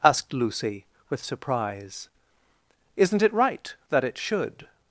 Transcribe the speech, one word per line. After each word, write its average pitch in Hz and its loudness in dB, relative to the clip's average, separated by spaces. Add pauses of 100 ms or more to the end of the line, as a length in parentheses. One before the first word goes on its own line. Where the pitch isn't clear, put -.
asked - 4
Lucy, 110 -2 (280)
with 139 -6
surprise. 104 -6 (880)
"Isn't 196 4
it 214 4
right 233 0 (200)
that 139 4
it 127 -4
should?" - -4 (240)